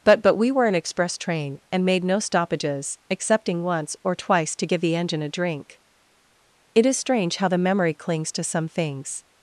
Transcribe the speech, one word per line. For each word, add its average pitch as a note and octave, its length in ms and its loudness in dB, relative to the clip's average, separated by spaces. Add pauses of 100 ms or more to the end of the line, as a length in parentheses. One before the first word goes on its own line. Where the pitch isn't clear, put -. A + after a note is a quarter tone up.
But G#3+ 180 8
but F#3+ 140 6
we A3+ 160 2
were C4+ 140 2
an G#3 100 2
express F3 420 -2
train, D3 440 -4 (100)
and F#3 140 0
made F#3 180 2
no F#3 160 2
stoppages, D#3+ 800 -2 (120)
excepting F#3+ 540 0
once E3 380 -4
or F3+ 140 -2
twice E3+ 400 0
to E3+ 120 -6
give E3+ 140 0
the E3 140 0
engine E3+ 280 -2
a D3 60 -6
drink. F3 520 -6 (960)
It A3+ 120 6
is C4 100 2
strange G#3 400 -2
how G3 120 0
the F3+ 100 2
memory F3+ 360 2
clings D#3+ 380 -4
to E3+ 120 -6
some D#3+ 240 -4
things. C#3+ 560 -6 (180)